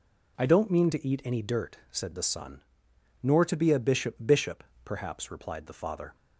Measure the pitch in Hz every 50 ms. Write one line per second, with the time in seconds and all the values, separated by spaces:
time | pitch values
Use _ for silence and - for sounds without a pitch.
0 | _ _ _ _ _ _ _ - 131 131 165 196 220 - 175 170 175 170 156 -
1 | - 135 135 131 - 123 123 117 107 101 117 113 90 - - - _ _ - -
2 | - 87 - 92 85 - - 82 71 67 69 69 _ _ _ _ _ _ _ _
3 | _ _ _ _ - 127 147 165 170 - 180 151 170 160 151 131 113 135 131 -
4 | - 120 - - 117 110 147 139 - 92 82 _ - _ _ - _ - 107 -
5 | 101 85 - - - - 90 87 - - 80 78 78 80 - - - 80 78 -
6 | 78 76 - _ _ _ _